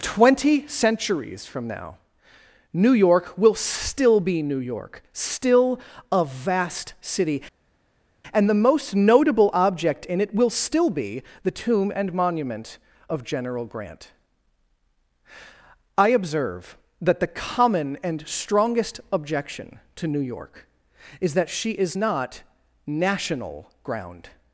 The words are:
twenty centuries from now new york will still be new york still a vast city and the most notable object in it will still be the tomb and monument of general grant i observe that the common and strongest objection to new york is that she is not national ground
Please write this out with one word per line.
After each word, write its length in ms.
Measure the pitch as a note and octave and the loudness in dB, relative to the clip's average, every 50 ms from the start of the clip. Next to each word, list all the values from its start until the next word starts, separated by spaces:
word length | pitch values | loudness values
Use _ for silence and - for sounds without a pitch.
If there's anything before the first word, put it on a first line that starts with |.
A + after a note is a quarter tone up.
twenty 640 | - - - G3+ A3+ C4 C4+ C4+ - D4 D4+ C#4 C#4+ | -6 -6 4 6 8 8 8 6 4 2 2 2 0
centuries 760 | - - - - A3 A3+ A3 - - G3 D3+ A2 G#2 F#2 F#2+ - | -6 -2 2 2 2 2 0 -2 -2 -2 -4 -4 -8 -12 -14 -16
from 220 | - - B2+ A#2+ | -12 -10 -8 -8
now 300 | A#2 G#2 F#2+ F2+ D#2+ - _ _ _ _ _ _ _ _ _ _ _ _ _ _ _ - | -6 -8 -8 -10 -14 -16 _ _ _ _ _ _ _ _ _ _ _ _ _ _ _ 0
new 200 | E3 G3 B3 C4+ | 2 4 4 6
york 440 | A3 G3 F3 F3 F3+ F3+ - - | 6 6 6 6 4 2 -2 -4
will 180 | F3+ G#3 A3 G3 | 4 4 4 6
still 640 | - - - - - - - - C4+ C4+ A#3+ A3 G#3 | 4 -6 -6 -6 -6 -6 -6 -2 2 4 6 6 6
be 220 | E3+ F#3+ F3+ D#3+ | 4 2 -2 -2
new 160 | D3+ C#3+ C#3 | -2 -2 -4
york 460 | C3 B2+ B2 A#2+ G#2 - - - - _ _ _ | -4 -4 -6 -8 -8 -10 -12 -18 -20 _ _ _
still 680 | - - - - - - B3+ B3 B3 B3+ B3+ B3+ B3 - - - - - _ | -12 -10 -10 -8 -4 2 6 6 6 6 4 0 -4 -8 -20 -20 -20 -6 _
a 140 | - F#3+ E3 | 0 0 0
vast 680 | C#3 C3 C3 B2+ F#3+ F#3 F#3 F3 D#3+ - - - - - _ | 0 -4 -6 -4 -2 -2 -2 -2 -4 -6 -12 -12 -14 -18 _
city 400 | - - - - F3+ D#3 D3 C3+ - - _ _ _ _ _ _ _ _ _ _ _ _ _ _ _ - | -12 -8 -4 -2 -2 -2 -2 -4 -6 -12 _ _ _ _ _ _ _ _ _ _ _ _ _ _ _ -2
and 160 | - G#3+ G3+ G3+ | 0 2 2 4
the 120 | G#3+ G#3 | 4 4
most 340 | G#3+ B3+ D#4 D4 - - G3 | 4 4 4 2 -2 -2 0
notable 560 | G3+ G3+ G#3 A#3 C4+ D4+ D4+ A#3+ A3 G#3 G3+ | 2 6 6 6 6 6 4 4 4 2 4
object 520 | - F3+ F3+ G3+ F#3 D3+ D#3+ E3 C3+ - - | 4 2 0 0 0 0 -2 -2 -2 -2 -6
in 160 | - F3+ F3+ | -6 -2 -2
it 140 | G#3 G3+ G#3+ | -2 -2 0
will 160 | G3+ B3 A#3 | 0 0 0
still 400 | - - - - - D#4+ F4 D#4 | 0 -4 -6 -2 0 0 0 0
be 320 | E3+ C#3+ A2 G2 G#2+ C3 - - - - _ | 0 -4 -6 -6 -8 -10 -12 -16 -20 -6 _
the 60 | F#3 | -6
tomb 400 | - - - A#3 A#3 G3+ G3 G3 - | -6 -4 -2 0 0 0 0 -2 -2
and 180 | G3 G3+ F#3 | -4 -4 -4
monument 680 | E3 F#3 F3+ F3+ E3+ D#3+ D3 B2+ A2+ G#2+ A2 - - - _ _ _ _ _ - | -2 -2 -2 -2 -2 -2 -4 -6 -6 -8 -10 -14 -20 -20 _ _ _ _ _ -6
of 140 | D#3+ C#3+ | -6 -6
general 420 | A#2+ - D3+ C3 B2 B2 B2 A#2+ A#2+ | -4 -6 -6 -4 -4 -4 -6 -6 -8
grant 460 | G#2+ - A2+ G#2 E2+ D#2+ _ - - _ _ _ _ _ _ _ _ _ _ _ _ _ _ _ _ _ _ _ _ _ _ _ _ - - - - - - - - - _ _ _ _ | -8 -10 -10 -10 -10 -16 _ -20 -20 _ _ _ _ _ _ _ _ _ _ _ _ _ _ _ _ _ _ _ _ _ _ _ _ -20 -20 -20 -20 -20 -20 -20 -20 -20 _ _ _ _
i 120 | - G3 A3 | 2 4 4
observe 680 | B3+ A#3 F#3 D#3 D3+ D#3 C3+ G#2 F2+ F2+ E2+ - - _ _ _ _ _ | 4 2 0 -2 -2 -2 -2 -4 -6 -10 -14 -18 -20 _ _ _ _ _
that 200 | E3+ F3 E3+ - | 0 0 2 2
the 60 | - | -2
common 720 | - - - - - - - B3 A#3+ G#3 E3+ D3 C#3 C#3+ - | -4 -4 -12 -10 -6 2 2 2 4 4 0 -2 -4 -6 -6
and 240 | - F3 D#3+ D3 D#3 | -6 -6 -6 -6 -8
strongest 720 | - - - - - G#3 G#3 G#3+ A#3 A#3+ A#3 G#3 - - - - _ | -8 -10 -10 -4 2 2 2 2 2 0 -2 -2 -4 -8 -16 -6 _
objection 680 | G3 F3+ D3 D3 D#3 C#3+ C#3+ - - - - - - - _ _ _ | -4 -4 -2 -2 -4 -4 -4 -6 -12 -14 -14 -16 -18 -20 _ _ _
to 120 | - F3+ | -8 -6
new 140 | D#3+ D3 D3 | -4 -2 -2
york 460 | C#3 B2 A2+ F2+ - - _ - - _ _ _ _ _ _ _ - - - - | -4 -4 -6 -12 -14 -16 _ -20 -20 _ _ _ _ _ _ _ -20 -20 -8 -4
is 120 | F#3 E3+ | -4 0
that 160 | C#3 F#3 E3+ - | 0 0 -2 -2
she 220 | - - - A3 | -4 -6 -4 -4
is 260 | G#3 - F#3+ E3+ - | -2 -2 -4 -2 -2
not 480 | F#3+ G#3+ A3 F#3 C#3 B2+ - - - - _ _ _ _ _ _ _ _ | -4 -2 -2 -2 -4 -6 -6 -10 -18 -20 _ _ _ _ _ _ _ _
national 840 | - D3 D#3 F3 F#3+ G3+ F#3 - - E3 B2+ G#2+ E2 D2 D2 - _ _ _ _ | -6 -4 -2 0 -2 -2 -4 -4 -6 -6 -6 -6 -10 -12 -14 -16 _ _ _ _
ground 460 | - A#2+ A2 F#2 F2 F2 F2 - - - _ _ _ | -8 -8 -8 -8 -12 -16 -18 -20 -20 -20 _ _ _